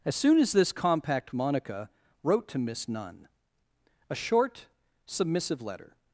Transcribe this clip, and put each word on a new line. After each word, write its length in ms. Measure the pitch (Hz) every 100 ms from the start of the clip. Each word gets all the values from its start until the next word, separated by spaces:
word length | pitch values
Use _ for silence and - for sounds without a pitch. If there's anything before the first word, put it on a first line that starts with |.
As 120 | 156
soon 240 | - 285 320
as 120 | 262
this 200 | 196 175
compact 600 | - 175 165 156 135 -
Monica 560 | 123 135 139 - 101 107 _ _ _
wrote 280 | 143 214 -
to 100 | 139
Miss 300 | 120 113 -
Nunn. 380 | 110 95 87 - _ _ _ _ _ _ _ _
A 60 |
short 500 | 143 - 226 254 - - _ _ _
submissive 560 | - - 170 170 - 143
letter. 340 | 110 92 - _ _